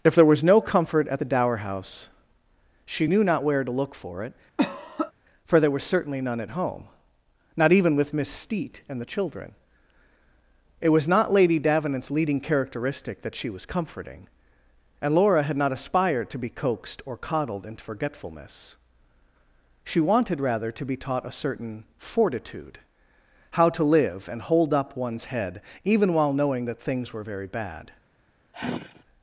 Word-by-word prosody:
If 160 -1 +6
there 165 -1 +10
was 150 -1 +6
no 195 +6 +8
comfort 160 -7 +2
at 135 +1 -3
the - - -2
dower 120 -3 +2
house 95 -2 -8 0.8
she 155 - -1
knew 200 +7 +4
not 165 -6 +2
where 140 -2 +1
to 125 - -5
look 140 +2 -3
for - - -11
it, - - -8 1.1
for 165 -2 +6
there 155 -2 +4
was 140 0 -3
certainly 145 -7 -1
none 120 -3 -3
at 105 - -9
home - - -5 0.7
not 160 +1 +6
even 175 -5 +6
with 145 +1 0
Miss 145 -2 -1
Steet 220 - -6
and 135 -3 -7
the 120 - -7
children. 185 +2 -5 1.3
It 165 - +3
was 155 -1 +5
not 200 +3 +4
Lady 175 -4 +6
Davenant's 150 -4 0
leading 145 -2 0
characteristic 135 -3 -3
that - - -8
she - - -4
was 95 - -10
comforting, 175 -4 -7 0.7
and 145 +1 0
Laura 175 -4 +5
had 145 -1 -3
not 140 -2 +1
aspired 165 +7 0
to 135 - -8
be 120 -1 -5
coaxed - - -5
or - - -9
coddled 145 - -4
into 110 0 -14
forgetfulness: 110 - -10 1.1
she 170 - 0
wanted 195 - +2
rather 115 -4 -1
to 135 +5 -9
be 135 0 -3
taught 130 -1 -5
a 125 - -10
certain 115 -5 -6
fortitude - - -3 0.8
how 170 0 +7
to 165 -1 0
live 145 - +2
and 115 - -9
hold 165 -2 +3
up 140 -1 0
one's 120 -2 -5
head 105 -7 -5 0.2
even 205 -2 +4
while 150 -3 +3
knowing 140 -3 0
that 120 -1 -6
things 125 -2 -4
were 110 -2 -9
very 100 -3 -8
bad. 95 -6 -9
140 Hz, 165 wpm, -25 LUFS, 120-160 Hz, 1.3 s, there